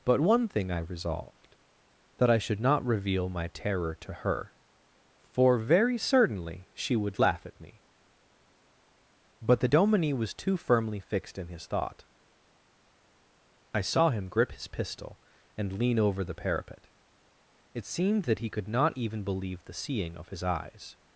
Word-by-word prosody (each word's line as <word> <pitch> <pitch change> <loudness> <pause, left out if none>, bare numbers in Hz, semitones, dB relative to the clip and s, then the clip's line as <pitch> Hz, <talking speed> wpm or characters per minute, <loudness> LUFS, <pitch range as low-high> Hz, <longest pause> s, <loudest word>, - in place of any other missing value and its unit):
But 125 +1 +4
one 225 +9 +5
thing 100 - -2
I 85 - -1
resolved, 85 -1 -8 0.6
that 125 - +5
I 115 -1 +6
should 105 -1 -2
not 140 +5 +3
reveal 100 -6 0
my 85 -2 -4
terror 90 -4 -3
to - - -10
her, - - -4 0.6
for 125 -1 +3
very 185 - +4
certainly 95 - +2
she 125 - -1
would 105 -3 -2
laugh - - +3
at - - -15
me! - - -20 1.6
But 120 +1 +5
the 125 - +3
Dominie 165 +2 +4
was 115 -5 -2
too 195 -1 -1
firmly 115 - +1
fixed 100 0 -5
in 90 -3 -8
his 85 -1 -12
thought. - - -4 1.7
I 105 - +2
saw 165 - +4
him 105 -7 -4
grip 90 - +2
his - - -10
pistol - - -8 0.4
and 100 -2 -4
lean 120 0 +2
over 100 -3 +2
the - - -7
parapet. - - -5 0.9
It - - -6
seemed 200 +3 0
that 115 -7 +1
he 115 +1 -5
could 105 0 -6
not 130 +9 +2
even 110 -4 -4
believe 95 -2 -5
the - - -15
seeing 100 - -4
of - - -14
his 95 -4 -9
eyes. 90 -1 -5
110 Hz, 160 wpm, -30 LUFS, 95-130 Hz, 1.7 s, I